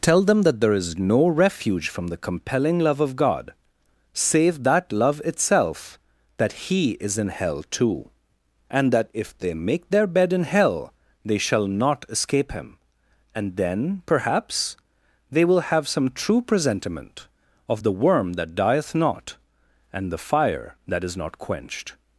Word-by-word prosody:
Tell 175 +3 +6
them 210 +1 +5
that 160 - +3
there 110 -2 +5
is 90 -4 -2
no 110 - +4
refuge 155 - +1
from 85 - -7
the 85 -1 -7
compelling 130 - -1
Love 150 -3 +2
of 145 -4 0
God, - - 0 0.6
save 160 -3 +3
that 175 +5 +3
Love 140 +7 +1
itself 165 0 0 0.4
that - - -3
He 185 -1 +2
is 105 +1 -4
in 105 -2 -1
hell - - -4
too, - - -2 0.6
and 135 -1 +2
that 115 -3 +1
if 110 - -8
they 90 -2 -4
make 160 - -3
their 210 +1 +4
bed 185 0 +3
in 185 -1 +1
hell 200 +4 +2 0.3
they 105 -1 0
shall 105 +1 +1
not 125 +8 0
escape 125 +6 0
him, - - -12 0.6
and 100 -4 -6
then, 145 - -2
perhaps, - - 0 0.5
they 160 +4 +4
will 180 0 +3
have 160 -3 +1
some 135 -4 0
true 210 - +1
presentiment 135 - -2 0.4
of 110 -2 -2
the 110 - +1
worm 100 - +2
that 85 -1 -6
dieth 150 +3 +1
not 160 -2 -1 0.6
and 95 -3 -6
the - - -8
fire - - -1
that 90 +1 -3
is 90 +1 -6
not 90 - -8
quenched. - - -8
135 Hz, 160 wpm, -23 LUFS, -, 0.6 s, Tell